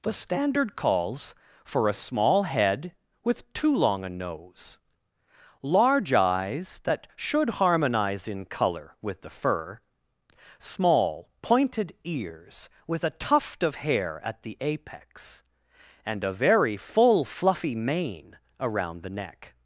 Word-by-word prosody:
The - - -1
standard 280 -6 -1
calls 115 +11 -1 0.3
for - - 0
a 105 - +2
small 105 - +2
head, 110 - 0 0.3
with 240 +1 -2
too 305 -1 +2
long 100 - +2
a 95 - -6
nose, 90 -1 -11 0.8
large 210 - +4
eyes 95 - +1
that - - -1
should 300 -5 0
harmonize 125 - +2
in 95 -3 -7
color - - -2
with - - -7
the - - -14
fur, 80 - -2 0.8
small, 175 -5 +1
pointed 235 -6 +2
ears 100 - -8 0.2
with 165 +1 -3
a 160 - +1
tuft 295 -7 +1
of 160 -5 +1
hair 110 - -1
at 110 0 -7
the 110 -2 -11
apex, 150 +3 -8 0.6
and 110 -2 -5
a 95 - -1
very 105 +2 +4
full, 225 - +5
fluffy 185 -9 0
mane 125 - -4 0.2
around 85 -1 -3
the 95 - -8
neck. 95 -8 -11
135 Hz, 130 wpm, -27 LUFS, -, 0.8 s, full